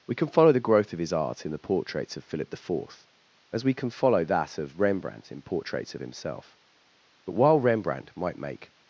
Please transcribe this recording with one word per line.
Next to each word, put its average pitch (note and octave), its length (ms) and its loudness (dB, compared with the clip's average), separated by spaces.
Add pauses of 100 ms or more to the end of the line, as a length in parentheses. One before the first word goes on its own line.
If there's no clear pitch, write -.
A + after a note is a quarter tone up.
We A#2+ 80 -2
can D#3+ 120 0
follow D#3+ 240 6
the C3 100 4
growth G#2+ 340 4
of E2 60 -6
his E2+ 140 -2
art C#2+ 320 -4
in D2+ 60 -6
the D2+ 60 -6
portraits - 580 -4
of C#2+ 80 -12
Philip - 260 -6
the - 60 -8
Fourth., - 520 -8 (440)
as A#2 120 -4
we C3 100 2
can A#2+ 160 -4
follow G#2+ 340 2
that D#2+ 340 -2
of D2 200 -8
Rembrandt D2+ 540 -2
in C#2 100 -14
portraits - 520 -6
of - 80 -10
himself. - 580 -10 (680)
But F#2 80 -8
while C#3+ 260 6
Rembrandt A2 560 0
might F2 240 -4
make C#2 340 -10 (180)